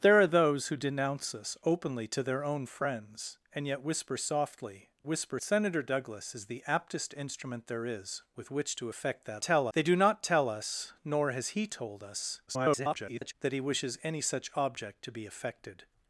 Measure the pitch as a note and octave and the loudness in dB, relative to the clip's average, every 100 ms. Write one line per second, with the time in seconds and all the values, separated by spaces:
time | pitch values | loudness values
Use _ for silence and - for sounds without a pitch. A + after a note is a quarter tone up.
0 | G3 G#3 F3+ E3+ D#3 C#3+ - C#3+ C#3 C#3 | 10 10 8 8 6 4 -2 -2 -2 0
1 | C#3 C#3 - A2 - - E3 F3 D#3 B2 | -2 -2 -6 -8 -10 -2 2 2 0 -4
2 | A2 - C3 C3 D3 D3 B2+ - C#3 A#2+ | -2 -2 0 -2 0 -4 -6 -2 -2 -2
3 | G#2+ G#2+ - - _ D3 C#3+ C#3 C#3 D#3 | -8 -12 -12 -14 _ -6 -4 -2 -2 -4
4 | - B2+ - D3 D3 - A2+ G2 - _ | -4 -4 0 0 0 -4 -12 -12 -20 _
5 | C#3+ D#3 - C3 - G#3 G#3 E3 B2+ C3+ | -6 -4 -4 -6 0 2 2 0 0 -2
6 | B2 G#2 - B2 G2+ A#2+ - E3 - E3 | -2 -10 -10 -12 -8 -8 0 -2 0 -8
7 | - D3 C#3 - C3+ A#2+ - A#2 A#2 A2 | -6 -8 -8 -8 -8 -8 -6 -4 -4 -6
8 | F#2+ - _ - G#2 C#3 D3 - A#2 - | -8 -12 _ -14 -4 -4 -2 -4 -6 -4
9 | C#3 - - G#2+ - D#3+ B2 D#3+ D#3 F3+ | -4 -4 -8 -6 4 4 4 2 4 6
10 | G3 G#3+ - E3 B2+ G#2+ - - - - | 6 4 2 4 4 -2 -6 -8 -10 -12
11 | D3+ D3 C#3+ B2+ - G#3 G#3+ - A2+ G2+ | -2 0 0 -2 -2 -2 -4 -6 -8 -8
12 | G2+ G2+ - - - C3 C3+ C3+ C#3 D3+ | -10 -8 -8 -10 -6 0 2 4 0 -2
13 | G2+ A#2 - - C#3 C3+ C3+ C3 C3 A#2+ | -6 -8 -10 -4 -2 0 -2 -2 -2 -4
14 | D#3+ D#3+ - C3+ - - C#3 B2 G#2+ - | -4 -2 -2 -4 -4 -2 -2 -2 -12 -12
15 | - A2+ G#2 - B2 - - F2+ - _ | -12 -10 -10 -8 -8 -8 -18 -18 -20 _